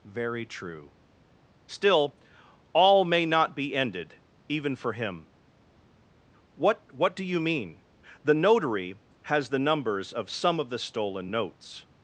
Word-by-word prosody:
Very 115 +2 -6
true." 80 -6 -13 0.7
Still, 150 -8 +3 0.6
all 195 +1 +8
may 170 -1 +3
not 160 -1 +3
be 140 -1 -4
ended, 125 -9 -3 0.3
even 145 -2 -2
for 120 -2 -5
him."" 95 -9 -8 1.2
What - - 0
What - - 0
do 190 - -7
you 180 -2 -2
mean?"" 155 - -3 0.4
The 150 - +5
notary 150 - +2 0.3
has 150 -4 0
the 135 0 -1
numbers 135 - -1
of 110 -5 -7
some 175 -3 0
of 145 -5 -5
the 120 - -5
stolen 95 -4 -6
notes." 115 +3 -7
135 Hz, 135 wpm, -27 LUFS, 105-160 Hz, 1.2 s, all